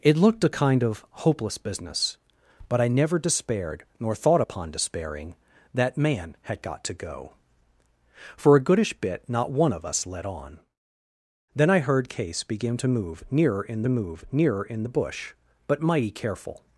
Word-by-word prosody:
It 150 Hz, +1 st, +6 dB
looked 215 Hz, +3 st, +5 dB
a 165 Hz, -, +6 dB
kind 135 Hz, -3 st, +3 dB
of 110 Hz, -3 st, -2 dB
hopeless 140 Hz, -, 0 dB
business. -, -, -3 dB, 0.5 s
But 120 Hz, 0 st, +1 dB
I 120 Hz, -, +4 dB
never 150 Hz, +8 st, +3 dB
despaired 110 Hz, -, -1 dB, 0.2 s
nor 110 Hz, -2 st, -2 dB
thought 165 Hz, +9 st, +5 dB
upon 85 Hz, -, -4 dB
despairing: 80 Hz, +1 st, -5 dB, 0.4 s
that 125 Hz, 0 st, +1 dB
man 135 Hz, -, -1 dB
had -, -, -8 dB
got -, -, -9 dB
to -, -, -3 dB
go. -, -, -12 dB, 1.0 s
For 145 Hz, -, +8 dB
a 145 Hz, -, +8 dB
goodish 190 Hz, +10 st, +4 dB
bit -, -, -6 dB
not 120 Hz, +2 st, -1 dB
one 155 Hz, +4 st, +3 dB
of -, -, -9 dB
us -, -, -1 dB
let 90 Hz, -1 st, -10 dB
on. 90 Hz, -8 st, -10 dB, 0.9 s
Then 150 Hz, +6 st, +5 dB
I 190 Hz, -, +7 dB
heard 135 Hz, -4 st, +1 dB
Case 85 Hz, +1 st, -5 dB
begin 120 Hz, +2 st, -4 dB
to 125 Hz, -, -2 dB
move 105 Hz, -10 st, -2 dB
nearer 140 Hz, -9 st, +3 dB
in 110 Hz, 0 st, -6 dB
move 105 Hz, -10 st, -3 dB
nearer 140 Hz, -9 st, +2 dB
in 110 Hz, 0 st, -7 dB
the 115 Hz, -, -5 dB
bush, -, -, -4 dB, 0.3 s
but 145 Hz, +2 st, 0 dB
mighty 155 Hz, -10 st, +2 dB
careful. -, -, -8 dB
125 Hz, 170 wpm, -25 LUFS, 100-150 Hz, 1.0 s, For